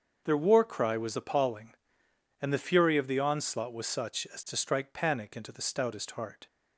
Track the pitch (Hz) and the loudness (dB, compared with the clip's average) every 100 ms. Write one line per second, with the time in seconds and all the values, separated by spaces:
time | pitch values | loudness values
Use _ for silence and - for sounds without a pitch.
0 | _ _ - 151 170 226 226 - 117 113 | _ _ -2 2 6 6 6 0 2 2
1 | 113 120 - 143 131 107 110 _ _ _ | -2 -6 0 2 2 0 -14 _ _ _
2 | _ _ _ _ 139 139 - 175 170 147 | _ _ _ _ -2 -2 4 4 6 4
3 | 131 131 143 147 - - 120 117 110 - | 2 0 0 0 -2 -4 -6 -6 -6 -4
4 | 113 - - - - 113 - 139 135 - | -4 -6 -10 -12 -8 -6 -2 -2 -2 -4
5 | 165 131 104 123 110 120 - - 123 104 | -2 -2 -6 -12 -14 -8 -6 -2 -2 -4
6 | - - 107 - - _ _ | -10 -8 -8 -10 -20 _ _